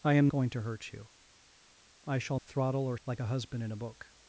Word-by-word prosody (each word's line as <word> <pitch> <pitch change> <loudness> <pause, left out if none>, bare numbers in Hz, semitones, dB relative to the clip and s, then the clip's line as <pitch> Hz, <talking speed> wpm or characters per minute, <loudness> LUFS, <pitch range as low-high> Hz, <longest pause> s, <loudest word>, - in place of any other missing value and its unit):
I 145 -1 +7
am 145 0 +9
going 135 -3 +3
to 120 0 -3
hurt 110 -1 -6
you. - - -14 0.9
I 135 -2 0
shall 130 +2 -1
throttle 135 0 +1
or 120 -1 -1
like 125 -1 -3
a 125 - -1
husband 120 0 -2
in 110 - -4
a - - -5
book.' 115 +1 -10
125 Hz, 225 wpm, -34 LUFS, 115-135 Hz, 0.9 s, am